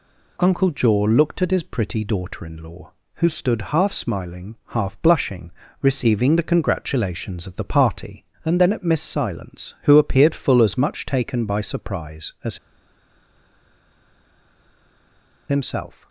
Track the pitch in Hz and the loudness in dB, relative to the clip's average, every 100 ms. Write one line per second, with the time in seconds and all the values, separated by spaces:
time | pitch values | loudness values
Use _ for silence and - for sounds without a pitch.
0 | _ _ _ - 185 180 190 - 120 104 | _ _ _ 0 0 2 0 2 2 4
1 | 107 117 151 - 180 185 - - 107 107 | 4 4 2 0 -2 -2 -2 -4 -2 -2
2 | 104 101 90 - 82 80 82 85 85 _ | -2 -4 -4 -10 -12 -12 -12 -14 -16 _
3 | _ - 170 - 131 113 98 151 196 - | _ -2 2 2 2 -2 0 0 0 -2
4 | - 101 90 90 95 113 _ 123 98 - | -2 -4 -6 -10 -12 -14 _ -4 -4 2
5 | 160 165 - 90 82 - - _ 135 - | 2 4 0 -8 -12 -18 -20 _ 0 2
6 | 123 101 127 165 - 175 143 90 - 131 | 2 2 2 2 2 0 2 -2 -2 -2
7 | 98 87 - 87 95 - 110 147 123 - | -2 -4 -6 -8 -8 -8 0 2 2 0
8 | - 95 _ _ 160 175 180 214 175 160 | -12 -14 _ _ -2 2 2 2 0 0
9 | - 156 113 85 - - - - - 147 | 0 0 -2 -6 -12 -8 -10 -4 4 4
10 | 147 131 156 - - 123 110 - 151 - | 6 4 4 2 2 4 4 2 -2 -4
11 | - 131 120 123 107 104 - 104 - 95 | -4 -4 -2 -4 -2 -2 -2 -4 -6 -8
12 | 78 78 - _ 117 - _ _ _ _ | -8 -12 -14 _ -8 -8 _ _ _ _
13 | _ _ _ _ _ _ _ _ _ _ | _ _ _ _ _ _ _ _ _ _
14 | _ _ _ _ _ _ _ _ _ _ | _ _ _ _ _ _ _ _ _ _
15 | _ _ _ _ - 139 - 107 80 - | _ _ _ _ -4 -2 -2 -4 -8 -18
16 | _ | _